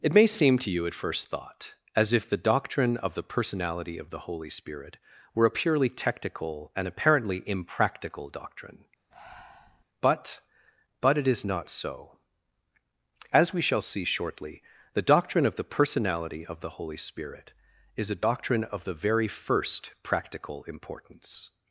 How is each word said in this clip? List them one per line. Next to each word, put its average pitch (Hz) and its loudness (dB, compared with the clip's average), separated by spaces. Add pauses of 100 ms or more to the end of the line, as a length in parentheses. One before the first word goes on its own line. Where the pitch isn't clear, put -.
It 151 0
may 214 10
seem 139 6
to 104 -2
you 85 0
at 85 -4
first - -4
thought - -10 (200)
as 110 4
if 117 2
the - 0
doctrine 120 2
of 95 -4
the - -6
Personality 87 -2
of 80 -12
the 80 -10
Holy 80 -6
Spirit 73 -8 (380)
were 113 6
a 110 6
purely 147 2
technical 80 -4
and 95 -4
apparently 110 0
impractical 90 -2
doctrine, - -14 (1160)
but - 0 (600)
but 139 4
it 135 0
is 123 2
not 98 -2
so. - -6 (1120)
As 160 6
we 175 0
shall 113 0
see - -2
shortly, 80 -6 (320)
the 104 0
doctrine 151 4
of 101 0
the 92 -4
Personality 85 -2
of 82 -10
the - -10
Holy 80 -6
Spirit - -8 (420)
is 107 -4
a 98 -2
doctrine 113 0
of 95 -8
the 90 -6
very 107 0
first - -2 (120)
practical - -4
importance. - -12 (180)